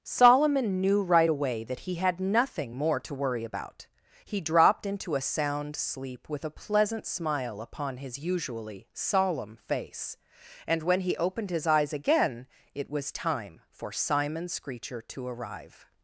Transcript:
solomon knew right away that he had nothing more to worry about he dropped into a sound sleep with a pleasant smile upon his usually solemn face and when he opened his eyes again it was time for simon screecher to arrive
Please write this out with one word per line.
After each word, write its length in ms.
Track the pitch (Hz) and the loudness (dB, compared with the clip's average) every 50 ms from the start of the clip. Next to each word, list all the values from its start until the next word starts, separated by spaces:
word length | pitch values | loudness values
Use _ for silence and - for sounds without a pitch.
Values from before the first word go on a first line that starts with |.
| _ | _
solomon 760 | - - - 247 240 247 269 302 302 285 269 254 208 190 185 | -10 4 8 10 10 10 8 6 4 4 2 2 2 0 2
knew 220 | 185 190 202 208 196 | 2 4 4 2 4
right 260 | 175 175 165 165 | 6 6 6 6
away 380 | 165 156 139 143 131 120 110 113 | 6 4 2 0 -2 0 -2 -4
that 160 | 117 127 - | -6 -6 -6
he 160 | - 180 180 | -4 -4 -4
had 240 | 165 185 185 175 170 | 0 0 0 0 0
nothing 560 | 185 190 208 226 262 269 - - 139 113 117 | -2 2 2 2 2 0 -4 -6 -6 -6 -4
more 240 | 127 147 160 147 123 | -2 0 0 0 0
to 160 | - - 147 | -2 -6 -6
worry 280 | 131 139 131 123 117 113 | -2 -2 -2 -2 -2 -4
about 440 | 110 - 95 69 - - - - _ _ _ _ _ _ - _ | -6 -6 -8 -8 -10 -14 -20 -20 _ _ _ _ _ _ -20 _
he 160 | - 214 202 | -6 -6 -4
dropped 440 | 156 151 160 170 160 185 208 - - | -2 2 6 8 8 8 6 2 -4
into 300 | 202 202 196 - 180 151 | -6 -6 -6 -4 -2 -2
a 60 | 135 | -2
sound 560 | - - - - 147 147 143 147 147 147 147 | -2 -2 -2 -2 0 0 -2 -2 -4 -6 -6
sleep 520 | - - - - 131 135 131 127 - _ - | -6 -8 -6 -6 -6 -8 -8 -8 -12 _ -6
with 140 | 151 143 | -6 -4
a 80 | - 151 | -4 -8
pleasant 560 | - - - - 208 208 214 202 226 220 - | -8 -10 -6 0 2 2 2 2 0 -8 -6
smile 540 | - - - 170 156 151 139 127 120 107 101 | -8 -8 -4 -2 -2 0 0 -2 -4 -4 -6
upon 380 | 113 - - - 147 139 131 123 | -8 -10 -6 -6 -4 -4 -4 -6
his 200 | 139 131 120 135 | -8 -10 -10 -6
usually 720 | 147 175 185 175 - - 120 113 110 107 101 98 - _ | -4 -2 -2 -2 -2 -4 -6 -6 -6 -8 -10 -10 -14 _
solemn 600 | _ - - - - 190 190 190 170 135 110 101 110 | _ -8 -4 0 2 2 2 2 0 -4 -6 -10 -12
face 640 | - _ - 147 127 95 76 - - - - - _ _ _ _ - - - - - - | -18 _ -4 -4 -2 -2 -8 -10 -12 -12 -12 -14 _ _ _ _ -20 -20 -20 -20 -14 -2
and 160 | - 165 165 | -2 -2 0
when 180 | 156 170 180 196 | 2 0 0 2
he 140 | 180 180 - | 2 -2 0
opened 340 | - 170 185 - - 214 180 | 0 0 -2 -2 -4 -4 -2
his 160 | 175 160 147 | -4 0 2
eyes 260 | 165 156 151 151 143 | 4 4 4 2 2
again 540 | - 143 143 269 311 311 208 147 120 117 127 _ _ _ _ _ | -2 -4 2 2 4 4 2 0 -2 -6 -12 _ _ _ _ _
it 180 | _ 139 139 - | _ -8 -6 -4
was 220 | 143 147 135 - | -4 -4 -4 -4
time 480 | _ - - 170 147 120 107 95 80 69 _ _ | _ -4 -2 -2 -2 -2 -4 -10 -14 -20 _ _
for 220 | _ - 117 107 | _ -10 -10 -8
simon 560 | - - - - 151 143 143 147 156 165 175 175 | -6 -6 -2 0 0 0 0 0 -4 -4 -6 -6
screecher 520 | - - _ 143 127 117 - - 135 117 | -8 -8 _ -8 -8 -8 -8 -8 -8 -10
to 260 | - - - 139 123 | -10 -8 -10 -8 -6
arrive 600 | 127 120 117 120 104 101 85 73 82 - - - _ _ _ | -6 -6 -6 -8 -8 -8 -12 -12 -16 -20 -20 -20 _ _ _